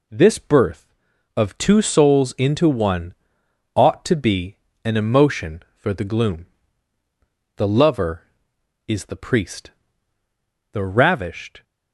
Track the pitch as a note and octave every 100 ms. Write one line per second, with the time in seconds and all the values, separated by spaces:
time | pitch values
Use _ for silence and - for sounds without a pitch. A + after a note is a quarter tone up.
0 | _ A2 G3 - _ D3 F#2 - _ _
1 | _ _ _ - G#2 - - G#3 G3+ -
2 | D3 C#3 C3 - C3 D3+ E3+ B2 G#2 F2+
3 | E2+ - _ _ _ _ _ - C#3 -
4 | - E3 A#2+ F#2+ F2+ _ _ _ A2+ A2
5 | G#2+ C3 C#3+ - E2+ E2 _ _ G#2+ F#2+
6 | G2+ A2 A2+ E2 E2+ _ _ _ _ _
7 | _ _ _ _ _ - G2+ G#2+ D3+ A2+
8 | E2+ E2 _ _ _ _ _ _ - G#2+
9 | - F#2+ - A#2+ E2+ - - _ _ _
10 | _ _ _ _ _ _ _ - F#2+ G2+
11 | D3+ E3+ F2 - - - _ _ _